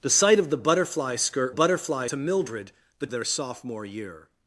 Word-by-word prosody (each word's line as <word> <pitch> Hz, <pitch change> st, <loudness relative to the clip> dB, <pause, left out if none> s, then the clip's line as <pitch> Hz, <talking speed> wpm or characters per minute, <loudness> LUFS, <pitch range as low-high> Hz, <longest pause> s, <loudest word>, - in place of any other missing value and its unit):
The -, -, -4 dB
sight 205 Hz, +1 st, +7 dB
of 180 Hz, -7 st, 0 dB
the 150 Hz, -, 0 dB
butterfly 160 Hz, -5 st, 0 dB
skirt 130 Hz, +1 st, -1 dB
butterfly 160 Hz, -4 st, 0 dB
to 140 Hz, +4 st, -4 dB
Mildred 135 Hz, -, -4 dB, 0.3 s
the -, -, -6 dB
Their -, -, -5 dB
sophomore 110 Hz, -4 st, -5 dB
year. 100 Hz, -7 st, -13 dB
140 Hz, 175 wpm, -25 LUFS, 115-170 Hz, 0.3 s, sight